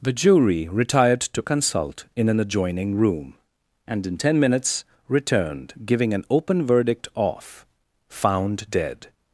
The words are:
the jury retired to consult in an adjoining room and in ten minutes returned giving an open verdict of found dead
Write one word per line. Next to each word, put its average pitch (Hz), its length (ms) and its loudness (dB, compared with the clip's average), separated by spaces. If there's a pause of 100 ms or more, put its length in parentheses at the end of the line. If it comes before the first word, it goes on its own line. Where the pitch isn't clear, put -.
the 127 100 -2
jury 120 540 4
retired 123 540 2
to - 220 -6
consult 101 640 -4 (100)
in 113 140 2
an 110 100 2
adjoining 98 560 -2
room 85 400 0 (500)
and 101 220 -6
in 90 100 -4
ten 151 240 0
minutes 131 460 0 (240)
returned 87 640 -2 (140)
giving 117 260 0
an 98 160 -2
open 160 380 0
verdict 120 500 0
of - 480 -6 (440)
found 98 600 -2
dead 80 400 -4 (240)